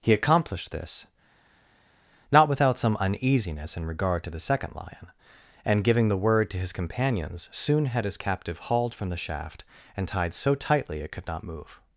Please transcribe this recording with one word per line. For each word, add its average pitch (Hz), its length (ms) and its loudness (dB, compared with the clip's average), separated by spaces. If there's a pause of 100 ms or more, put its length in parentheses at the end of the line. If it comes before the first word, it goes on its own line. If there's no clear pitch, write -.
He 113 120 4
accomplished 151 580 2
this, - 360 -4 (1200)
not 151 180 8
without 135 300 2
some 110 220 2
uneasiness 95 760 0
in 82 100 -4
regard 85 380 -2
to 85 60 -6
the 80 100 -8
second - 360 -2
lion, - 320 -14 (560)
and 104 200 2
giving 113 240 6
the 104 80 2
word 110 340 2
to 90 80 -6
his 90 140 -4
companions, 92 800 -4
soon 151 360 2
had 117 180 -2
his 98 120 -4
captive 90 420 -4
hauled 120 360 -2
from 98 140 -6
the 87 80 -2
shaft 78 480 -8 (320)
and 95 100 -2
tied 87 280 -2
so 139 200 2
tightly 139 460 -2
it 76 120 -8
could - 140 -10
not 80 180 -6
move. 80 360 -12 (160)